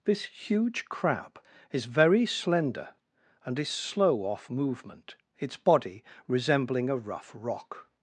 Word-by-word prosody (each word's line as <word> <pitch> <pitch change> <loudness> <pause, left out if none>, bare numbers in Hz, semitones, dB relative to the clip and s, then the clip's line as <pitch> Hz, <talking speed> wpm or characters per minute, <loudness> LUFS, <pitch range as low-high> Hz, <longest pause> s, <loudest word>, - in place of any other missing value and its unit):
This 205 0 +1
huge 225 +3 -1
crab - - -2 0.3
is 135 -5 -2
very 160 - +6
slender, 170 - -1 0.5
and 125 +2 -4
is 150 - -2
slow 190 - +1
off 105 +4 -6
movement, 130 0 -5 0.2
its - - -6
body - - +3 0.2
resembling 130 0 +1
a 135 - +1
rough 115 -5 -8
rock. - - -9
140 Hz, 125 wpm, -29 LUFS, 125-185 Hz, 0.5 s, very